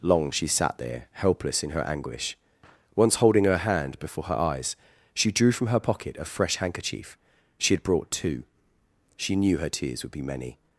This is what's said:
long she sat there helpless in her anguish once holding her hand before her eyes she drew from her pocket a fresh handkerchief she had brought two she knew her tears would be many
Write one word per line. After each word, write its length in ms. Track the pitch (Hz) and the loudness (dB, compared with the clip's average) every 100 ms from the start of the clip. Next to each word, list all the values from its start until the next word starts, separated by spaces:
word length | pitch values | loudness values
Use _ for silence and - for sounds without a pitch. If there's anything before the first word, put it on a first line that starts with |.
long 300 | 85 87 73 | 4 2 2
she 160 | - 78 | -4 -2
sat 300 | - 82 - | 0 0 -2
there 320 | 62 60 - | -8 -8 -12
helpless 520 | - 98 87 71 - | 0 0 0 -2 -4
in 80 | 76 | -4
her 120 | 80 | -4
anguish 540 | - 76 62 60 - - _ _ - _ _ | -4 -4 -6 -8 -8 -10 _ _ -20 _ _
once 200 | - 113 | 2 4
holding 300 | - 117 107 | 6 6 8
her 140 | 98 90 | 4 2
hand 420 | 101 90 69 - | 2 0 -2 -8
before 240 | 78 - | -10 -8
her 100 | 85 | -4
eyes 420 | 71 82 67 - - _ _ _ | 0 0 -2 -6 -10 _ _ _
she 160 | - 113 | -2 0
drew 220 | 95 120 | 4 4
from 160 | 117 117 | 4 0
her 120 | 117 | 2
pocket 360 | - 107 - - | 0 -2 -6 -10
a 60 | |
fresh 320 | 80 - 92 - | -12 -2 -2 0
handkerchief 600 | 92 82 - - - - _ _ _ _ | -2 -4 -8 -10 -12 -20 _ _ _ _
she 160 | - | 0
had 100 | 95 | 2
brought 260 | - 87 - | 2 0 0
two 340 | - 90 64 - _ _ _ _ _ _ - | -4 -4 -4 -10 _ _ _ _ _ _ -10
she 180 | - 98 | -2 2
knew 220 | 98 82 | 4 2
her 100 | 78 | 0
tears 340 | - 69 60 | -4 -6 -6
would 100 | 64 | -10
be 100 | 78 | -8
many 360 | 67 67 62 - _ | -6 -6 -8 -14 _